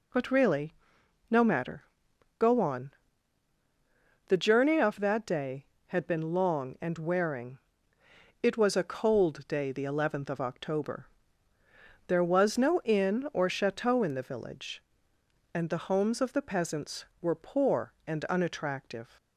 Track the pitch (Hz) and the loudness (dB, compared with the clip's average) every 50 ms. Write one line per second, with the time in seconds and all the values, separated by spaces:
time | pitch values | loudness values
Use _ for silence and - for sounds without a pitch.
0 | _ _ - 254 - - 262 269 269 208 151 139 147 156 - _ _ _ _ _ | _ _ -4 -4 -2 2 2 4 4 4 4 0 -2 -8 -12 _ _ _ _ _
1 | _ _ _ _ _ _ 226 233 240 226 170 127 127 - 160 - _ _ _ _ | _ _ _ _ _ _ 2 4 4 4 2 2 -2 -4 -12 -14 _ _ _ _
2 | _ _ _ _ _ _ _ _ 226 226 247 240 196 147 131 123 131 139 _ _ | _ _ _ _ _ _ _ _ 2 4 4 4 2 0 -2 -4 -8 -12 _ _
3 | _ _ _ _ _ _ _ _ _ _ _ _ _ _ _ _ _ _ _ _ | _ _ _ _ _ _ _ _ _ _ _ _ _ _ _ _ _ _ _ _
4 | _ _ _ _ _ _ 196 175 - 208 220 233 262 302 320 320 247 214 - - | _ _ _ _ _ _ 0 0 4 4 4 6 6 4 4 4 2 0 0 0
5 | 202 202 208 233 - - 185 151 139 131 131 139 - _ _ _ _ _ - 180 | -2 0 0 -2 -2 -2 -4 -4 -2 -6 -8 -10 -12 _ _ _ _ _ -4 -4
6 | - - 170 160 160 160 170 180 190 180 160 143 131 131 - - 165 170 170 165 | -2 -2 -4 -2 -2 -2 0 0 2 2 0 -2 -4 -6 -10 -8 -6 -6 -6 -4
7 | 160 160 180 180 175 160 143 123 120 127 135 - _ _ _ _ _ _ _ _ | -4 -2 0 0 0 -2 -2 -6 -8 -12 -14 -18 _ _ _ _ _ _ _ _
8 | _ _ - - - _ _ _ - 240 233 233 214 196 - 196 180 - - - | _ _ -20 -20 -20 _ _ _ 0 0 4 4 2 4 4 0 -2 -2 -6 0
9 | - 220 220 208 185 165 147 - 139 - 156 147 143 135 127 143 139 139 143 151 | 2 4 4 6 4 2 0 -6 -8 -6 -4 -4 -2 -4 -4 -4 -4 -4 -2 -2
10 | 151 156 - 143 143 - 139 123 135 123 127 _ - - 156 156 143 - - - | -2 -2 -2 -4 -6 -6 -4 -4 -4 -6 -6 _ -8 -4 -4 -4 -4 -4 -8 -10
11 | - - _ _ _ _ _ _ _ _ _ _ _ _ _ - - - - _ | -12 -20 _ _ _ _ _ _ _ _ _ _ _ _ _ -20 -20 -20 -20 _
12 | _ - 180 175 175 170 180 185 202 214 - 240 254 294 349 359 - 226 214 196 | _ -2 0 0 2 4 4 4 4 4 4 2 2 2 2 0 0 0 2 2
13 | 196 190 208 240 269 302 - - 180 185 - - 202 196 190 - - 247 254 254 | 2 0 0 -2 -4 -4 -2 0 0 0 0 0 -2 -2 -2 -2 0 0 2 2
14 | 220 156 135 131 127 - 135 113 - - - - - - - - _ _ _ _ | 0 0 -2 -4 -6 -8 -10 -10 -10 -12 -14 -14 -12 -14 -14 -14 _ _ _ _
15 | _ _ _ _ _ _ _ _ _ _ - 170 170 160 175 160 - - 190 190 | _ _ _ _ _ _ _ _ _ _ -4 -4 -2 -2 -4 -6 -2 0 0 2
16 | 202 220 233 - 262 240 - - - - 196 185 170 - - 151 - - - - | 2 2 0 0 -2 -2 -2 -4 -4 -2 -2 -2 -2 -2 -4 -8 -8 -8 -12 -14
17 | - _ _ _ - 170 160 - - - - 277 277 247 170 120 107 - _ _ | -14 _ _ _ -2 -2 -2 -2 -6 -4 0 2 2 4 2 2 -2 -6 _ _
18 | _ - 160 156 - - 180 180 180 160 - - - 147 139 135 _ _ - 113 | _ -6 -6 -6 -2 -2 0 0 0 -2 -4 -6 -6 -6 -6 -8 _ _ -12 -12
19 | 117 _ - _ _ _ _ | -12 _ -20 _ _ _ _